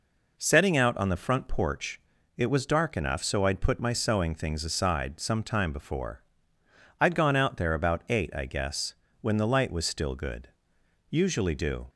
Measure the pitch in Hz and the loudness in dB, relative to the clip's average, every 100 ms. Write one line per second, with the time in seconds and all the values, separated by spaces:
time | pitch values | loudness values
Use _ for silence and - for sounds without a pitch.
0 | _ _ _ _ - 156 196 147 123 - | _ _ _ _ 4 4 6 4 2 2
1 | 98 87 - 131 - - 82 71 - - | 0 0 0 -2 0 0 0 -2 -8 -12
2 | _ _ _ - 123 139 123 147 160 - | _ _ _ -4 0 0 2 0 0 -2
3 | 69 71 - 107 98 95 - 127 120 120 | -2 -2 -2 2 2 2 0 0 -2 -2
4 | - 107 82 78 78 78 80 - 95 78 | 0 2 0 -2 -4 -4 -4 0 0 0
5 | 67 69 - 110 107 110 87 69 - 71 | -4 -6 -4 -2 -2 -2 -2 -4 -6 -6
6 | 58 57 _ _ _ _ _ - - _ | -6 -10 _ _ _ _ _ -20 -20 _
7 | - 170 151 139 135 - 85 80 87 85 | 2 4 2 2 0 0 0 2 0 0
8 | - 117 80 71 65 71 67 - - - | 0 -2 -2 -6 -6 -4 -4 -4 -8 -10
9 | _ _ 113 107 107 135 131 85 - - | _ _ -2 0 2 2 0 -2 -4 -2
10 | 73 65 71 58 - _ _ _ _ _ | -4 -4 -6 -8 -14 _ _ _ _ _
11 | _ 156 190 - 92 73 73 64 62 | _ 0 0 0 -2 0 -2 -4 -8